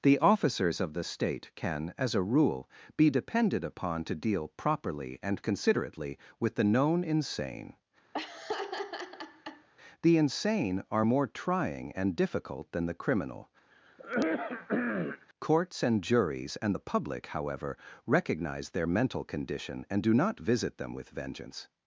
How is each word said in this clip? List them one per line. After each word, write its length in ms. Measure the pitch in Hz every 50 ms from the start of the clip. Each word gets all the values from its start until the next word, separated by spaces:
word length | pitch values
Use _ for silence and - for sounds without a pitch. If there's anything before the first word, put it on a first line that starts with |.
| -
The 140 | 139 139
officers 640 | 131 156 180 214 - - 135 - - 98 85 80 -
of 140 | 98 82 76
the 80 | 85 85
state 480 | - - - 123 90 73 62 - - _
can, 400 | - - 92 78 73 78 87 -
as 200 | - 131 120 117
a 80 | 104 90
rule, 440 | 98 120 147 156 104 69 65 65 _ - - - - _
be 140 | - 156 151
depended 520 | 135 131 - - - 233 240 190 123 95 78
upon 400 | 78 _ - - 87 82 82 80
to 100 | - 90
deal 320 | 78 - 113 101 87 76 - _
properly 640 | - - 151 156 - - 95 78 73 67 64 65 -
and 220 | - 98 101 - -
considerately 760 | 113 104 - - 220 208 113 73 62 - - 76 71 69 _ - - - _
with 160 | 117 110 -
the 80 | - 107
known 400 | 104 107 127 139 151 165 175 180
insane. 720 | 165 156 156 139 - - - 71 65 58 55 53 - - _ _ _ _ _ _ _ _ 302 - - - - - - 427 381 403 - - 339 415 - 339 - 359 - - - - - - - _ 311 - - _ _ _ - - - - _
The 160 | - 165 165 160
insane 640 | 156 135 - - - 208 220 214 135 95 92 98 - _
are 160 | 104 110 110
more 240 | 113 123 139 139
trying 640 | - _ - - 180 180 185 156 90 71 64 64 71
and 240 | - 92 95 98 85
difficult 560 | 85 - - - - - - 71 67 76 _
than 160 | - 87 85
the 80 | 85 85
criminal. 540 | _ - - 131 101 76 65 60 52 50 _ _ _ _ _ _ _ _ _ _ - - - 233 240 311 320 320 - - - 240 - 175 - - 247 247 240 214 190 165 - - - _ _ _ _
Courts 460 | - - 151 160 180 - - - -
and 180 | 123 113 104
juries 540 | 90 - 120 120 101 80 69 65 65 76 -
and 180 | - - 107
the 80 | 92 -
public, 480 | _ - - 220 139 80 65 62 - -
however, 480 | - 78 73 73 69 69 - 71 67 _ - - - - _
recognize 640 | - 120 - - - 95 80 85 76 69 71 67 -
their 160 | - 92 82
mental 400 | 85 87 104 131 - - 80 69
condition 580 | - - 76 69 - 76 69 - - 69 65 64 _
and 120 | 95 101
do 120 | - 110 110
not 260 | 123 170 214 - -
visit 380 | 80 95 123 110 101 73 - -
them 180 | 67 64 60
with 160 | 65 67 -
vengeance. 560 | - 73 67 67 65 - 62 - - - - _ _ _ _